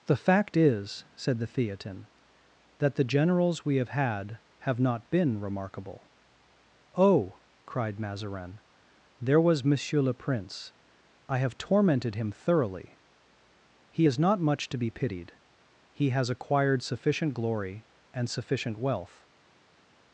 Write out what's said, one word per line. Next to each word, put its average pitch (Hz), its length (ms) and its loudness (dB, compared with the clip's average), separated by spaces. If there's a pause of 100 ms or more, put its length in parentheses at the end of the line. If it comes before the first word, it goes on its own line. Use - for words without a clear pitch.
"The 151 80 4
fact 185 420 2
is," 117 480 2 (100)
said 127 220 -2
the 117 80 -2
Theatin, 104 600 -6 (720)
"that 143 160 0
the 147 80 2
generals 165 600 2
we 143 120 0
have 127 140 0
had 113 500 -4 (220)
have 123 180 -2
not 123 320 0
been 151 280 2
remarkable." 98 720 -8 (880)
"Oh!" 175 440 2 (280)
cried 110 320 -4
Mazarin, 101 600 -8 (640)
"there 135 180 4
was 165 240 4
Monsieur 143 380 2
le 131 140 0
Prince. - 580 -6 (560)
I 135 80 -2
have 131 200 -2
tormented 151 580 2
him 107 160 -4
thoroughly!" 110 680 -2 (920)
"He 165 160 4
is 139 160 4
not 185 200 2
much 147 280 0
to 135 80 -6
be 120 120 -2
pitied: 98 440 -6 (580)
he 139 200 -2
has 127 180 -2
acquired 135 520 0
sufficient 147 520 -2
glory, 110 520 -4 (300)
and 120 140 -4
sufficient 120 480 -4
wealth." 110 480 -6 (880)